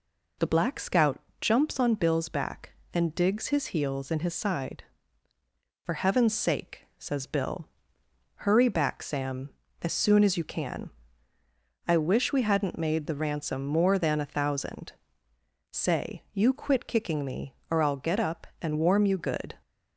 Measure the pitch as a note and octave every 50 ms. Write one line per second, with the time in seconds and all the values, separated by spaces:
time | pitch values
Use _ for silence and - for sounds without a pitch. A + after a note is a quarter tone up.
0 | _ _ _ _ _ _ _ _ E3+ D#3 - D#3+ F3 - - - - - - F3
1 | D#3 D3 - - _ _ _ _ - - A3 B3+ D4+ D4+ - - B3+ A#3+ A3+ G#3+
2 | F3 E3 E3 E3 E3 - - C#3+ - - - - - - _ _ _ _ - F3
3 | E3+ E3 D#3 - F3 F#3 G3+ G#3+ - - C#4+ - - - - D#3 C#3+ C#3 C3+ C3+
4 | C#3 - D#3+ D3+ D3+ E3+ - - - G#3 F3+ C#3 C3 - - - - _ _ _
5 | _ _ _ _ _ _ _ _ _ _ _ _ _ _ _ _ _ - E3 -
6 | - F#3+ G#3 B3 A#3+ A3 - - - F3 D3 - - _ - - - _ _ _
7 | - - C#3+ C#3 C3 - - C#3+ C3 - - - D#3+ _ _ _ _ _ _ _
8 | _ _ _ _ _ _ _ - - G3+ G#3 A#3 B3+ A#3+ G3 E3+ D3 C3 - -
9 | - - - C3+ C3 C3 C3 B2+ C3+ C#3+ _ _ _ _ _ _ - E3 - -
10 | - G#3 G#3 G#3 G#3 G3+ - F3 D#3+ - - E3 D3 - - - G#1 - - -
11 | - _ _ _ _ _ _ _ _ _ _ _ _ _ _ _ _ - F3 E3
12 | D3+ D#3 F#3+ B3 - - - C4+ A3+ G#3 G3+ G3 G3+ F3+ - - E3 D#3 D#3 D#3+
13 | D3+ D#3+ D3 C#3 D#3 D3+ D3 D3 - - D3 C3+ C3+ C#3 D3 D#3+ F3 F#3 G3 F#3
14 | F3 D#3 D3+ D3+ D3 - - D3 C#3+ D3 C#3+ C#3 - - - - E3+ - - _
15 | _ _ _ _ _ _ _ _ _ _ _ _ _ _ - - - F#3+ E3+ D3
16 | - - - - _ _ _ G3 G3+ B3+ C4 - - - C#4 B3 - - - A3
17 | A3 - D#3 D3 C#3+ C3+ B2+ C3 C#3 C3+ _ _ _ _ E3 D#3+ D#3 D3 C#3+ C3+
18 | - E3 F3 G#3+ G#3 D#3+ E3+ - - - - _ - D#3 D3+ D3+ D#3+ F3 G3 G#3
19 | G#3 G3 F#3+ F3 - C#3 - - - D3+ - - _ _ _ _ _ _ _